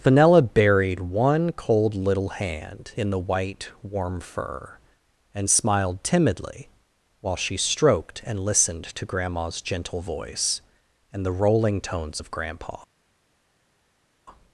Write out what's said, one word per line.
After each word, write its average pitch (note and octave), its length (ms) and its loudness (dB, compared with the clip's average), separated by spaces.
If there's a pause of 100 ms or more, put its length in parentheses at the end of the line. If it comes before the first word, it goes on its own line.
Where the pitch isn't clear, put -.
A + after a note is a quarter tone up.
Fenella D3+ 400 8
buried G2 580 4
one C3 520 0
cold A2 420 2
little F#2+ 360 0
hand - 680 -8
in G2+ 140 -2
the F#2+ 80 -2
white, F#2+ 500 -4 (140)
warm F#2 360 -4
fur, - 600 -10 (560)
and G2+ 120 -4
smiled G2 560 0
timidly - 680 0 (500)
while F2+ 160 -4
she - 200 -6
stroked - 720 0
and G#2+ 140 -6
listened F#2+ 580 -2
to - 100 -8
grandma's F2+ 560 -4
gentle F2 400 -6
voice D2 600 -6 (520)
and G2 120 -4
the F#2 80 0
rolling G#2 480 2
tones D#2+ 400 -8
of - 120 -12
grandpa. D#2+ 460 -10 (1800)